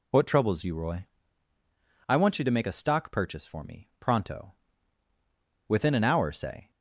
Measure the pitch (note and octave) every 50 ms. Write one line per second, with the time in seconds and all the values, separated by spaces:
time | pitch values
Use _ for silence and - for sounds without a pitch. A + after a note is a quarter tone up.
0 | _ _ - C3+ D3 - - C#3+ B2+ G#2+ F#2 E2 - F2+ E2 D#2+ E2 E2 E2+ F2+
1 | F#2+ _ _ _ _ _ _ _ _ _ _ _ _ _ _ _ _ _ _ _
2 | _ - B2 D3+ F#3+ G#3 F#3+ - C#3 B2+ A#2+ A#2 A2 G2 - - - D3+ D3+ D#3+
3 | - - - G#2+ F#2 - - D2+ - - - D#2 D2 - D2+ E2+ - _ _ _
4 | - - A#2+ A2 - - D2 - - - _ _ _ _ _ _ _ _ _ _
5 | _ _ _ _ _ _ _ _ _ _ _ _ _ _ G#2+ G#2 - D3+ C#3+ A#2
6 | G#2+ A#2+ D#3+ D#3+ G2 D2 D2 - - C#2 - - - _ _ _